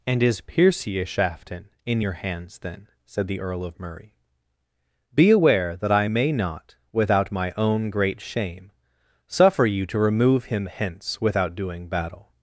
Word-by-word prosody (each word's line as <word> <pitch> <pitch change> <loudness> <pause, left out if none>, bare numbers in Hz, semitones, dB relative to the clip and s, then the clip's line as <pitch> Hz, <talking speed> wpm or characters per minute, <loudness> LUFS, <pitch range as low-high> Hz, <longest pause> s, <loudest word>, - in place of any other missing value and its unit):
"And 125 -1 +1
is 115 -8 +2
Piercie 160 - +2
Shafton 90 +2 -4 0.2
in 120 -1 -1
your 100 -4 -2
hands, 90 0 -8
then?" 90 +4 -12 0.2
said 100 +5 -4
the 95 -1 -5
Earl 90 -1 -6
of 85 -1 -10
Murray. 90 - -14 1.0
"Be 165 +8 +7
aware 95 - +5
that 105 +2 -2
I 105 0 +4
may 120 +8 +1
not, 90 - -5 0.2
without 100 -3 +2
my 90 -2 -4
own 110 0 0
great 100 -2 -1
shame, 95 -3 -7 0.6
suffer 180 -9 +5
you 100 -3 -1
to 110 - -4
remove 120 +4 +3
him 105 -4 -3
hence 95 0 -6
without 95 -6 0
doing 90 -2 -8
battle." 85 -1 -6
100 Hz, 160 wpm, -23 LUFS, 90-110 Hz, 1.0 s, Be